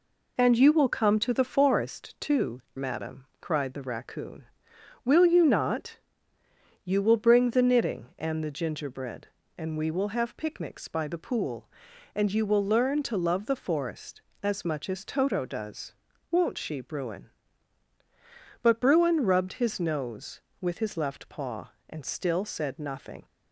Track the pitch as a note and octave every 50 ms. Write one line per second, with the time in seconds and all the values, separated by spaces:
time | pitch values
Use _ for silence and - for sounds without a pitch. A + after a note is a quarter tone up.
0 | _ _ _ _ _ _ _ - B3 B3 A#3+ A3+ C4 D4 D4+ D#4+ C#4+ B3+ - -
1 | A3 G#3 G#3+ G#3+ - - A#3 C4+ B3+ - - C#4 C#4+ C#4 A#3+ C#3+ A#2+ B2+ - -
2 | - - - _ - - D4 C4+ F3+ B2 A#2 B2+ _ _ _ C3 C3+ C3 A#2 A2+
3 | - - - C3 C3 _ _ _ - - E3+ D3 C#3 C3 C3 C#3+ C3 C3 A#2+ A2+
4 | B2 - - - A#2+ - - - - _ _ _ _ _ _ - - - - _
5 | _ A#3+ C#4 E4+ F4+ F4 E4 F4+ E4+ D4 A3 D#3 C3 C#3 G3 - _ - - _
6 | _ _ _ _ _ _ _ _ _ _ _ _ _ _ _ _ _ F3+ F#3+ G3+
7 | G3 A3 A#3 G#3+ - A#3 A#3 B3 B3 B3 A#3 B3+ B3 B3 B3 B3 F#3+ D#3 G2 F#2+
8 | A#2+ B2+ _ - D#3+ D#3+ D#3 D#3+ D#3 D3+ C#3+ - E3+ D#3+ D#3 - D3+ C#3 B2 C3+
9 | C3 A#2+ F2+ F2 - _ _ _ _ _ _ - D#3+ D#3+ D#3 D#3 D#3 D#3+ D#3 F3+
10 | G3+ G#3 G3+ A#3+ A#3 A#3 - - - D#4 - - E3 B2 - - - - - D#3+
11 | D#3 D3+ E3 D#3+ - - B3+ A#3 F#3 C3+ A#2+ A#2 - _ _ - - - - -
12 | - _ _ - G#3 G3+ F#3+ A3 A3 G3 G#3 G#3 G3+ G3 G#3+ A#3 B3+ C4+ C#4+ D4+
13 | C#4+ - A#3+ F#3 E3+ E3+ F3 F#3+ G#3+ - C4+ - - - E3 D3 C3+ A2+ - -
14 | - - - - _ _ _ _ - G3+ G3+ - - F3 D#3 D3 - - F#3 F#3
15 | - - - C#4+ C4+ C#4 A#3 D#3+ C3 A#2+ C#3+ A#2+ G#2+ G#2+ G#2+ - - - _ _
16 | _ _ _ _ _ _ - F4+ F4+ B3+ - - - - D#3 C3+ B2+ _ D#3 C#3+
17 | C3+ A#2 G2+ F#2 B2+ A#2 _ _ _ _ _ _ _ _ _ _ _ _ _ _
18 | _ _ _ _ _ - - - - - - _ - A#3 A3+ A3+ - C4 D4+ E4+
19 | E4+ E4+ F4 D#4 B3+ F#3+ F#3 F#3 F#3 F#3+ - - B3 A3+ - - F3 E3 D#3 C#3+
20 | C3 A#2+ A2+ A2 - - - - _ _ _ _ F#3+ F3 E3+ - A2+ G#2+ - E3
21 | D3+ C#3 - - - _ - - C#3 B2+ A2+ G2+ - - _ _ _ - - D#3+
22 | C3+ - - - - F3 E3 F3+ G#3 - - - D#3 C#3 C3 - D3 D3 C3+ C3
23 | - - C2+ - - _ _ _ _ _